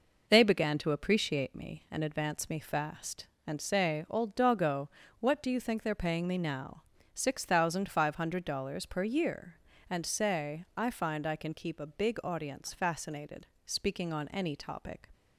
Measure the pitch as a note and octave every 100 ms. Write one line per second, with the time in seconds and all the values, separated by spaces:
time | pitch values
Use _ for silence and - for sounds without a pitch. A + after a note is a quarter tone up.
0 | _ _ _ G#3+ G#3+ F3 D#3 D3 D#3+ D3
1 | - G#3+ - D3 C3 - - D#3 - D#3
2 | D#3 D#3 D3+ D3 - D#3 - D3 D3+ D#3
3 | - - - _ - D3 - G3 F3 D3+
4 | E3 A3 A3+ - B3 A3+ D#3+ C#3 C#3+ -
5 | - _ A#3 D4 C4 B3+ - A3+ A3 G#3
6 | F3 E3 F3 F#3 E3 C3+ C#3 - - _
7 | _ - B3+ - - F3 E3 F3+ G3 -
8 | D3+ D3+ E3 F3+ F3+ C#3 C3+ E3 - F3+
9 | G#3 C#4 D4 - - - - - - F3+
10 | E3 - G#3+ E3+ D3 D#3 F3+ - A#3+ -
11 | E3 D3+ D#3 D#3 D#3 D3+ E3+ D#3+ D3+ -
12 | G#3+ A3 - E3+ D3 C3+ - - F3+ D#3
13 | - D3 D3 - - _ - - G3+ F#3+
14 | E3+ D#3 D3 G3 F3+ C#3+ - - - -
15 | - - _